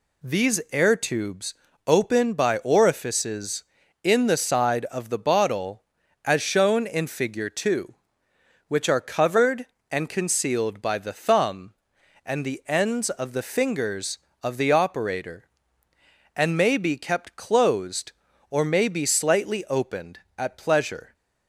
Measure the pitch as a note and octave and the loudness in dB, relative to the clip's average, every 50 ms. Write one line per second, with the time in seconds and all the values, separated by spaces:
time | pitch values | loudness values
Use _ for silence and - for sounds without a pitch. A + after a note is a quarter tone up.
0 | _ _ _ _ - C3 C#3+ G3 A#3+ C4 A3 F3 - _ - C#3+ E3 G#3 A#3 - | _ _ _ _ -8 -4 0 2 2 2 0 -2 -4 _ 0 2 4 4 2 2
1 | - - B2+ A2+ G#2 G2+ F#2+ F#2 - - - _ _ _ _ _ _ - D3+ F#3+ | -2 -4 -4 -4 -4 -4 -8 -10 -12 -14 -14 _ _ _ _ _ _ 4 4 4
2 | G#3 - B3 A#3+ A#3+ A#3 G#3+ D3 C3+ A#2+ A2+ G#2+ - B2 D3 G3 A3+ F#3 D3 - | 4 2 2 2 2 0 0 0 0 2 0 0 0 4 6 6 6 6 4 0
3 | - B2 A2+ - - A#2 G#2+ G#2 G2+ G2 - - _ _ _ _ _ _ _ _ | -6 -6 -4 -4 -4 -4 -6 -6 -6 -8 -10 -10 _ _ _ _ _ _ _ _
4 | - F3+ G#3+ B3 B3 A3+ E3+ D3 - - C#3 B2 B2 A#2+ A#2+ A#2+ A#2 - - C3 | 0 2 2 4 4 2 2 0 0 0 2 2 2 2 0 -2 -4 -6 -8 -10
5 | A#2 A2+ A#2+ A2 A2+ C#3+ E3+ G3+ G#3 D#3+ A#2 G2 F#2 F#2+ G#2 - _ _ _ _ | -6 -6 -6 -2 0 2 2 2 2 2 0 -4 -4 -8 -10 -12 _ _ _ _
6 | _ _ _ _ - C#3 D3+ D3 - - - G3 G3 G3+ G#3+ A#3 A#3 G3+ E3 D#3+ | _ _ _ _ 0 0 0 0 0 0 2 2 4 4 2 0 -2 -2 -4 -4
7 | D#3+ C#3+ - - C3 A2+ G#2+ G#2+ G#2+ G#2 _ - - G#3 F#3 B2 F2+ - - _ | -4 -4 -4 -6 -6 -4 -4 -6 -8 -6 _ -2 0 0 0 0 -2 -8 -18 _
8 | _ _ _ _ _ _ _ _ _ _ _ _ _ _ C#3+ D3+ D3+ - C#3+ - | _ _ _ _ _ _ _ _ _ _ _ _ _ _ -4 -2 2 2 0 0
9 | - - - - D#3 E3 F3 A3 A#3+ B3+ C4 A#3 B3 _ _ _ _ _ - C#3+ | 0 -4 0 2 2 4 4 4 2 2 0 -4 -10 _ _ _ _ _ -4 -4
10 | D#3+ D#3 - F#3+ F#3 F3 - - - C#3 B2 A#2 A2+ A2 G#2 G#2 - - G#2 G#2 | -4 -4 -4 -4 -2 -2 -2 -2 0 0 0 0 0 -2 -4 -4 -4 -4 -4 -2
11 | G2 G#2 G2 - - - A3+ G#3+ C#3+ G#2+ F#2+ F#2+ F#2 G2 _ _ _ _ _ _ | -4 -8 -12 -6 2 2 4 4 2 0 -4 -8 -14 -18 _ _ _ _ _ _
12 | _ _ _ _ _ - C3+ D3 C#3 C3+ C3+ - _ - D3+ E3+ G3+ A3 A#3 A#3+ | _ _ _ _ _ -6 -4 -4 -4 -4 -6 -8 _ -2 0 0 0 0 -2 -2
13 | G#3+ - - - C3 B2+ B2 B2+ B2 - - B3 C4 C4+ A3+ D3 A#2+ G#2+ G2+ G2 | -4 -4 -4 -4 -6 -4 -4 -6 -6 -2 -2 -2 0 0 0 -2 -2 -4 -4 -6
14 | F#2+ - - _ _ _ _ _ - B2 B2 B2 C#3 C#3 D3 D#3+ F3+ F#3 - C#3+ | -8 -8 -10 _ _ _ _ _ -6 -6 -2 0 2 4 4 4 2 0 -2 -4
15 | A2+ G2+ F#2 F#2 F2+ E2+ E2+ G2 _ _ _ _ _ _ _ _ _ _ _ _ | -4 -2 -4 -4 -8 -12 -16 -16 _ _ _ _ _ _ _ _ _ _ _ _
16 | _ _ _ _ _ _ _ - D3+ E3 E3 E3 F3+ A3+ C4+ B3+ F3+ E3 D3 C3+ | _ _ _ _ _ _ _ -2 0 0 2 2 2 2 2 0 0 -2 -4 -4
17 | - - F3 F3 - - _ - - - G#3 A#3+ B3 F#3 A#2+ G2 F#2 F2+ F#2 - | -2 -4 -4 -4 -4 -12 _ -20 -4 2 2 4 4 4 2 0 -4 -8 -10 -10
18 | - - _ _ _ _ _ _ _ _ C#3 C#3+ D#3 D#3 D#3+ F3+ A3+ A#3 E3+ F3 | -10 -12 _ _ _ _ _ _ _ _ -2 -2 0 2 2 2 2 0 -2 -2
19 | C#3+ - - - - D#3 E3 G3+ G3+ G3+ G#3+ G3+ - - C3+ C3+ B2 _ A2 F#2 | -2 0 -2 0 2 2 2 2 2 -2 -6 -6 -4 -2 0 0 0 _ -6 -10
20 | E2+ E2+ E2+ - _ _ _ - B2+ B2+ _ - - D#3+ D#3 D3+ - - - - | -10 -12 -20 -20 _ _ _ -8 -8 -8 _ -6 0 2 2 2 2 -2 -10 -12
21 | - _ _ _ _ _ _ _ _ | -14 _ _ _ _ _ _ _ _